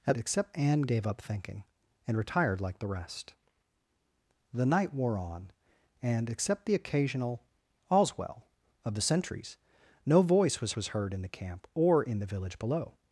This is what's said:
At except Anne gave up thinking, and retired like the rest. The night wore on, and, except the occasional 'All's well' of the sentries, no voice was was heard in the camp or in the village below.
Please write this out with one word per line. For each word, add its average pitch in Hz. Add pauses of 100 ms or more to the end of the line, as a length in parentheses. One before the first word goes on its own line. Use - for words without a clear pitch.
At 135
except -
Anne 147
gave 117
up 98
thinking, 101 (440)
and 110
retired 110
like 92
the 104
rest. - (1160)
The 123
night 170
wore 123
on, 87 (500)
and, 117
except -
the 208
occasional 131 (480)
'All's 190
well' - (380)
of 107
the 104
sentries, - (460)
no 160
voice 180
was 110
was 107
heard 101
in 95
the 92
camp 92
or 165
in 110
the 101
village 95
below. 143 (180)